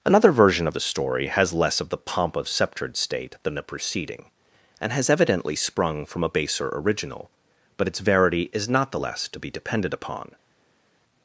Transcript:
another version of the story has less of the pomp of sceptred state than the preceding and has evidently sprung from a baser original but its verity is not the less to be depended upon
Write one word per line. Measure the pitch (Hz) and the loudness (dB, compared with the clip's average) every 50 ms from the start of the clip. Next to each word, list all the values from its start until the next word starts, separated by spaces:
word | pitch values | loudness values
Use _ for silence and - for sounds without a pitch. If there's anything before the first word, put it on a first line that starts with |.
| _ | _
another | - 185 214 226 202 | 6 6 8 8 8
version | 147 120 104 95 87 87 85 | 8 8 8 8 6 4 0
of | 76 73 | -2 -2
the | - | -2
story | - - - 80 69 65 64 65 69 | -6 -4 -4 -2 -2 -2 -2 -2 -2
has | 69 - 101 95 87 | 0 2 2 2 2
less | 85 82 80 73 - - | 2 0 0 0 0 -4
of | - - | -4 -4
the | - | -6
pomp | - _ - - 92 87 80 - | -8 _ -6 -2 -2 -2 0 -2
of | 73 67 | -4 -6
sceptred | - - - 101 - - - 71 65 - | -4 -2 -2 -2 -2 -2 -8 -8 -8 -6
state | - - - 71 62 64 65 - - | -8 -6 -4 -6 -8 -8 -10 -16 -6
than | _ - 73 | _ -6 -6
the | 69 - | -6 -10
preceding | - 73 69 - - - 95 78 58 53 - - _ _ _ _ _ _ _ _ _ _ _ | -10 -12 -10 -8 -6 -6 -6 -6 -6 -10 -16 -16 _ _ _ _ _ _ _ _ _ _ _
and | - 113 | -6 -4
has | 120 143 131 - | -2 -2 2 2
evidently | 147 170 170 - 101 107 - - 78 | 4 4 4 2 2 0 -2 -4 -4
sprung | - - - _ - 90 80 78 76 73 | -4 -6 -4 _ -2 0 0 -2 -4 -8
from | - - 87 | -8 -4 -4
a | 85 80 | -4 0
baser | - 85 73 - - - 71 - | 0 -2 -2 -2 -6 -6 -6 -6
original | - 69 78 104 104 - - 69 64 - - _ _ _ _ _ _ _ _ _ _ | -6 -2 -2 -2 -2 -2 -6 -10 -12 -14 -16 _ _ _ _ _ _ _ _ _ _
but | - 98 | -4 -4
its | 90 - | -2 -2
verity | - 98 104 98 95 92 87 85 85 87 - - | -2 2 4 6 6 6 4 4 0 -2 -2 -4
is | 107 101 | -6 -2
not | 113 123 131 135 - | 0 0 0 0 0
the | - | -4
less | 78 65 62 - - - - | -6 -6 -6 -6 -8 -10 -12
to | - 76 | -12 -12
be | - 71 | -12 -12
depended | - - _ - - 110 92 80 - | -12 -12 _ -4 -2 -2 -2 -2 -4
upon | - - - 131 107 - - _ _ _ _ _ _ _ _ _ _ _ _ _ _ _ _ _ _ | -6 -8 -10 -10 -10 -12 -16 _ _ _ _ _ _ _ _ _ _ _ _ _ _ _ _ _ _